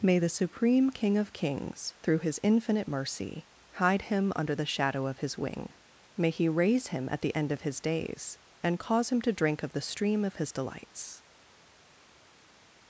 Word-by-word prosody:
May 185 -2 +7
the 170 -1 +3
supreme 235 +9 +3
King 215 -6 +1
of 210 -1 +1
kings, 140 -6 -4
through 160 -2 +3
His 160 -3 -2
infinite 215 -1 +3
mercy, 140 +3 -5 0.3
hide 185 +2 +3
him 195 -2 +2
under 150 -2 -1
the 155 - -1
shadow 135 -2 0
of 135 -1 -4
His 145 -3 -4
wing. - - -6 0.4
May 165 -1 +3
He 165 +1 +1
raise 190 +11 +3
him 130 0 -4
at 150 - -2
the - - -2
end 150 -2 0
of 145 - -4
his 140 -3 -4
days 160 +1 -4 0.3
and 175 +1 +1
cause 230 +2 +1
him 250 -2 +3
to 235 - +2
drink 155 -4 +1
of 150 - -6
the 145 - -2
stream 210 +4 0
of 195 - -3
His 155 -4 -4
delights." 135 -1 -8
170 Hz, 180 wpm, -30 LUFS, 150-205 Hz, 0.4 s, May